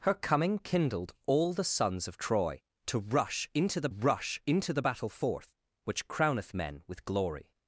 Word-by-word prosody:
Her 195 +1 +4
coming 175 +2 +2
kindled 140 - 0
all 160 +6 +4
the 195 - 0
sons 95 - +1
Of - - -11
Troy - - +1 0.3
to - - +1
rush 115 +7 +1
into 180 +4 +2
the 150 -3 -1
rush 130 +4 +1
into 170 +4 +2
the 145 -3 0
battle 125 -4 0
forth - - -4 0.3
Which - - -2
crowneth 140 -9 +1
men 75 -6 -5
with 90 -1 -11
glory. 95 -7 -3
140 Hz, 170 wpm, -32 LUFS, -, 0.3 s, Her